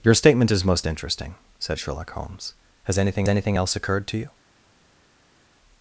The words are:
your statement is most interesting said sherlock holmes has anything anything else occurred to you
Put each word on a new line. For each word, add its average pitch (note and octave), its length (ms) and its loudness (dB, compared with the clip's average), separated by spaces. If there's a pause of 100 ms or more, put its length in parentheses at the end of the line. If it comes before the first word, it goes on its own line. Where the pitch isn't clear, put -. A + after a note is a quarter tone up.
your A2+ 120 8
statement B2 340 6
is F#2+ 160 2
most F2+ 220 2
interesting D#2 480 -8 (240)
said D#2+ 180 -6
sherlock - 360 -10
holmes - 420 -12 (300)
has F#2 120 0
anything G2 300 0
anything G2+ 300 0
else F#2 200 0
occurred G2 340 -4
to A2 80 -6
you A#2+ 120 -8 (1500)